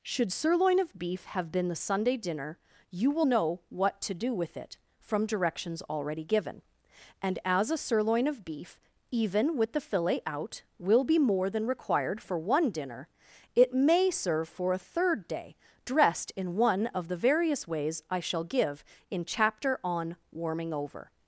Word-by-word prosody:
Should 235 -8 -1
sirloin 360 - +4
of 335 - -3
beef 175 0 -5
have 180 -4 -5
been 180 0 0
the 175 - -3
Sunday 210 +9 0
dinner, 160 - -6 0.3
you 205 +10 +1
will 320 +1 +2
know 200 - +2
what 195 +1 -1
to 195 - -2
do 240 +8 -2
with 175 -6 -4
it, - - -11 0.2
from 215 0 -1
directions 175 -5 -2
already 155 +1 -4
given; 215 +6 -1 0.6
and 190 -2 -1
as 185 +5 +2
a 320 - +1
sirloin 230 +1 +2
of 255 -10 -7
beef, 160 +2 -11 0.3
even 225 - +1
with 225 0 +1
the 300 - 0
fillet 180 -8 0
out, 150 -1 -6 0.2
will 215 +8 +5
be 320 +5 +4
more 195 -9 +3
than 220 +2 -2
required 245 -4 -1
for 175 -3 -4
one 250 - +2
dinner, 140 -3 -8 0.5
it 250 +1 +7
may 330 +8 +5
serve 165 - 0
for 185 +2 -2
a 185 - -1
third 330 - -1
day, - - -8 0.3
dressed 255 - +3
in 180 -2 -4
one 220 -1 +3
of 180 -2 -4
the 180 - -3
various 290 - +2
ways 160 0 -3
I 185 -1 -1
shall 165 -1 -2
give 150 - -1 0.3
in 175 -4 -3
chapter 220 +7 +1
on 170 -1 -3 0.2
"Warming 165 0 -4
Over." 145 -1 -7
195 Hz, 175 wpm, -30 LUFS, 170-250 Hz, 0.6 s, it